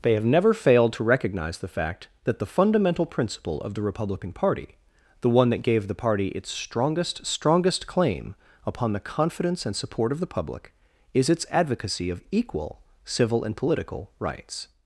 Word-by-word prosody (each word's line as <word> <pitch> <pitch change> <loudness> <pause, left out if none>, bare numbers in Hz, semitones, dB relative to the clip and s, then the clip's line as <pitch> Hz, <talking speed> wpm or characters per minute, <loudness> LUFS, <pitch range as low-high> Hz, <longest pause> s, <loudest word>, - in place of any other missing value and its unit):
They 115 - +5
have 110 0 +1
never 175 - +6
failed 120 - +6
to 125 - -4
recognize 100 -9 +1
the - - -8
fact - - -5 0.2
that - - -1
the - - -3
fundamental 185 -3 +3
principle 135 -8 -4
of 100 - -7
the 105 - -4
Republican 100 -2 -5
party, - - -2 0.4
the 125 - +3
one 125 +1 +6
that 115 - 0
gave 115 -4 +2
the 105 - -4
party 105 -5 0
its - - -9
strongest 160 +8 -2
strongest 180 +3 +3
claim 180 -5 -1 0.3
upon 120 -4 -2
the 100 - -6
confidence 175 +2 -1
and 105 -3 -4
support 115 +3 -2
of 140 - -2
the 185 - -5
public, 85 -5 -7 0.4
is 130 +3 +3
its 170 0 +3
advocacy 115 - 0
of 90 0 -7
equal 230 +5 -3 0.2
civil 115 -2 +1
and 110 0 -5
political - - -3
rights. - - -7
120 Hz, 175 wpm, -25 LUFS, 105-170 Hz, 0.4 s, never